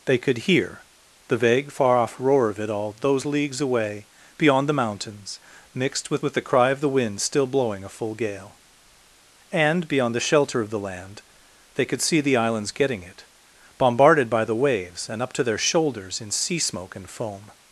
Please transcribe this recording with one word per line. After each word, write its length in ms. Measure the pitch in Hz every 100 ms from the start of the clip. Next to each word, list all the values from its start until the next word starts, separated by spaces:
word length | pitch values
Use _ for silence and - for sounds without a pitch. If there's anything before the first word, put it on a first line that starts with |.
They 120 | - 127
could 220 | - 120
hear 460 | 151 160 90 - - _ _ _ -
the 100 | 120
vague 340 | 120 123 143
far 260 | - 131 123
off 220 | 113 -
roar 300 | 131 139 113
of 100 | 104
it 100 | 107
all 260 | 104 104 107
those 240 | 139 139
leagues 360 | 147 147 147 131
away 460 | 143 120 107 104 - - - -
beyond 300 | 156 131 143
the 60 |
mountains, 640 | 147 117 101 - 104 98 - - - -
mixed 360 | 127 135 - -
with 140 | 147
with 140 | 143
the 80 | 127
cry 280 | - 131 123
of 100 | 139
the 80 | 147
wind 320 | 135 113 101
still 260 | - 147 135
blowing 360 | 135 120 98
a 60 | 98
full 260 | - 113
gale, 440 | 110 110 98 98 - _ _ _ _ _ _ _ _ _
and 380 | 180 151 175 160
beyond 260 | 139 120
the 60 | 117
shelter 400 | - 151 139 127
of 100 | 104
the 100 | 110
land 420 | 98 90 95 104 _ - _ _ _
they 120 | - 135
could 160 | 131
see 180 | - 165
the 160 | 143 127
islands 340 | 113 113 104
getting 320 | - 139 110
it, 220 | 87 - - _ _ _ - _
bombarded 500 | 131 120 143 156 117
by 160 | 113
the 120 | 110 110
waves 520 | 143 110 87 90 -
and 140 | 110
up 100 | 127
to 120 | -
their 140 | 120 104
shoulders 600 | - 175 156 110 92 -
in 100 | 107
sea 280 | - - 170
smoke 360 | - 95 92
and 140 | 101 90
foam. 440 | - 113 101 104 - _